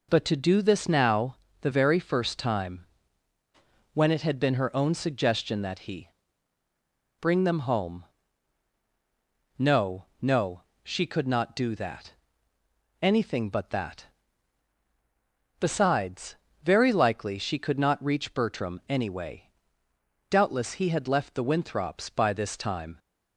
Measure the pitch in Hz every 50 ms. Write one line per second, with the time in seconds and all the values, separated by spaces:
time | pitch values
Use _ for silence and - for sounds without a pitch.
0 | _ _ 175 156 - - 165 139 131 170 185 208 190 208 208 196 - - 165 143
1 | 127 117 107 107 117 135 - _ _ _ _ _ - 147 131 139 135 143 160 185
2 | - - 147 127 113 - - - - 123 107 101 95 90 90 90 87 _ _ _
3 | _ _ _ _ _ _ _ _ _ _ _ _ _ _ _ _ _ _ _ 151
4 | 156 156 160 147 - 165 139 123 143 131 131 123 131 120 - 135 139 151 170 -
5 | - 170 139 - 147 120 113 - - - 113 104 101 95 95 - - - 98 85
6 | - _ _ _ _ _ _ _ _ _ _ _ _ _ _ _ _ _ _ _
7 | _ _ _ _ - 165 175 185 185 180 170 160 131 127 123 107 92 85 87 90
8 | 90 _ _ _ _ _ _ _ _ _ _ _ _ _ _ _ _ _ _ _
9 | _ _ _ _ _ _ _ _ _ _ _ - 127 143 143 123 101 95 92 92
10 | - _ _ _ - 131 135 123 104 92 90 87 _ _ _ _ _ - - -
11 | 180 - - 165 139 131 127 120 113 - - - 127 117 110 - 101 87 80 -
12 | - - _ _ _ _ _ _ _ _ _ _ _ _ _ _ _ _ _ _
13 | - 190 208 226 202 - - 123 113 101 92 110 - _ - 101 87 76 - -
14 | - _ _ _ _ _ _ _ _ _ _ _ _ _ _ _ _ _ _ _
15 | _ _ _ _ _ _ _ _ _ _ _ _ - 165 - - 202 180 156 117
16 | 98 92 90 - - - - _ _ _ _ _ - 180 190 214 254 262 226 175
17 | 135 117 113 - - 104 98 98 - - 147 143 - - 139 135 143 143 143 -
18 | 131 143 143 147 - - _ 135 120 107 - - 104 90 90 90 _ - 139 131
19 | 120 101 90 92 87 78 - - _ _ _ _ _ _ _ _ _ _ _ _
20 | _ _ _ _ _ _ - 196 202 - - 127 117 - - - 190 175 165 156
21 | 127 127 135 143 135 - _ - 120 123 156 170 165 - - 110 92 80 - -
22 | - - _ - 113 107 101 101 104 - - - - 110 95 87 80 80 82 -
23 | _ _ _ _ _ _ _